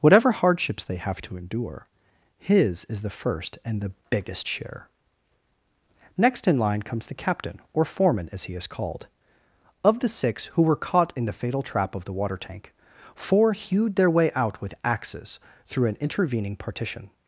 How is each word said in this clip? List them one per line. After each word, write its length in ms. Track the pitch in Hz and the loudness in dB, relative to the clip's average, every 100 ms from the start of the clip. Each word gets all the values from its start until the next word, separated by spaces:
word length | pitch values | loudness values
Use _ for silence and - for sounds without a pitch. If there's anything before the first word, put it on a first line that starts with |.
Whatever 300 | 151 202 254 | 8 8 6
hardships 520 | 214 180 175 - - | 4 2 2 -2 -4
they 120 | - | -4
have 260 | 90 101 92 | -4 -4 -6
to 160 | - 90 | -8 -12
endure, 480 | 90 113 104 71 - _ _ _ _ _ | -6 -6 -6 -10 -16 _ _ _ _ _
his 460 | - 202 117 87 | 2 4 4 0
is 180 | - 101 | -4 -6
the 80 | 104 | -6
first 480 | - 127 85 - - | -4 -4 -2 -6 -10
and 180 | 117 107 | -6 -4
the 120 | 98 - _ | -4 -8 _
biggest 380 | 107 92 85 - | -4 -2 -6 -4
share. 420 | - - - - _ _ _ _ _ _ _ _ _ _ _ _ - | -6 -10 -14 -18 _ _ _ _ _ _ _ _ _ _ _ _ 2
Next 300 | 240 - - | 2 4 2
in 100 | 139 | 4
line 240 | 107 107 | 2 0
comes 240 | - 113 | -2 -6
the 80 | - | -6
captain, 480 | - - 175 - - _ | -6 -4 -4 -8 -14 _
or 140 | 156 | -2
foreman, 460 | 160 - 190 110 82 | -2 2 2 2 -4
as 120 | 98 | -8
he 120 | - | -8
is 100 | 87 | -8
called. 420 | - - 95 76 - _ _ _ _ _ _ _ | -8 -6 -6 -8 -14 _ _ _ _ _ _ _
Of 160 | 196 233 | 2 4
the 100 | 247 | -2
six 380 | - 120 - - | 0 -2 -2 -4
who 140 | - | 2
were 160 | 160 151 | 2 2
caught 340 | - 180 165 - | 2 2 2 -2
in 80 | |
the 80 | 117 | -4
fatal 280 | - 123 135 | -2 -4 -4
trap 340 | - 107 95 | -2 -2 -2
of 100 | 95 | -4
the 80 | 87 | -6
water 240 | 92 101 95 | -4 -4 -4
tank, 360 | - 92 - _ _ - - | -8 -14 -16 _ _ -20 -20
four 380 | - - 190 220 | -16 2 4 4
hewed 460 | 202 - 190 226 190 | 0 -2 0 0 4
their 120 | 180 | 4
way 220 | 165 165 | 4 2
out 260 | 135 117 - | 2 -2 -4
with 120 | 98 - | -10 -4
axes 540 | 123 113 - 80 - - - _ | -2 -2 -4 -6 -6 -6 -10 _
through 220 | _ - 120 | _ 0 0
an 100 | 104 | 0
intervening 560 | 147 - 160 120 101 | -4 0 0 0 -4
partition. 540 | 101 - - 113 - 98 _ | -6 -8 -8 -8 -8 -16 _